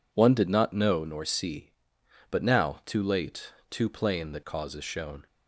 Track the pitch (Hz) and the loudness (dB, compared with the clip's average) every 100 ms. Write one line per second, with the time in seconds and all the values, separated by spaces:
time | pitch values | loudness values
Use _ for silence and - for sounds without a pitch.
0 | _ - 117 127 90 107 - 101 104 85 | _ 6 6 6 4 2 2 2 2 2
1 | 80 78 78 - 90 73 - _ _ _ | -2 -8 -6 -6 -6 -8 -14 _ _ _
2 | _ - _ - 107 123 76 71 - 110 | _ -20 _ -2 2 2 2 -4 -4 -2
3 | 98 95 78 - - - _ - 113 - | 0 0 -2 -10 -18 -20 _ -4 -4 0
4 | 107 90 78 76 - 78 73 73 - 90 | -2 -2 -4 -10 -8 -8 -6 -10 -8 -8
5 | 78 71 - _ | -8 -12 -16 _